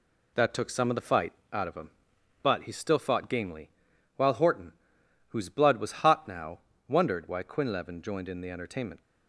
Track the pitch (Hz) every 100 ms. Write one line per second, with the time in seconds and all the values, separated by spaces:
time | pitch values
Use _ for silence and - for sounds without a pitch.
0 | _ _ _ - 117 - 113 - 123 120
1 | - 120 85 _ _ 104 87 80 78 _
2 | _ _ _ _ 139 113 - - - 151
3 | - 117 - 123 95 78 73 _ _ _
4 | _ - 135 113 165 - 87 _ _ _
5 | _ _ _ 120 87 - 147 117 107 -
6 | 156 - - 90 80 87 _ _ - 147
7 | 175 87 80 90 - - 135 98 87 85
8 | 107 98 90 90 90 87 87 135 113 -
9 | _ _